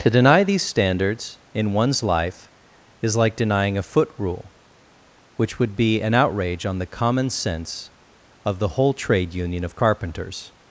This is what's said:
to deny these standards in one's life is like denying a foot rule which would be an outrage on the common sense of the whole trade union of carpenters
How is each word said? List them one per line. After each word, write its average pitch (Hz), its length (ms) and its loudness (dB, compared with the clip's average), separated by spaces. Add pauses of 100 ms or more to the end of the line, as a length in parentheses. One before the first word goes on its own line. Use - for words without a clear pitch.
to - 80 2
deny 131 340 6
these 196 200 0
standards 98 720 0 (160)
in 107 200 0
one's 120 280 0
life 90 480 -2 (540)
is 113 120 -2
like 113 200 2
denying 101 420 2
a 98 60 -2
foot - 340 0
rule 90 340 -6 (880)
which - 220 -2
would 110 160 0
be 110 260 2
an 110 140 0
outrage 95 500 0
on 95 140 -2
the 90 80 -4
common 127 420 -2
sense - 640 -6 (520)
of 98 140 -2
the 101 120 -2
whole 135 260 2
trade 92 400 0
union 87 280 -4
of 87 120 -8
carpenters 87 760 -2 (160)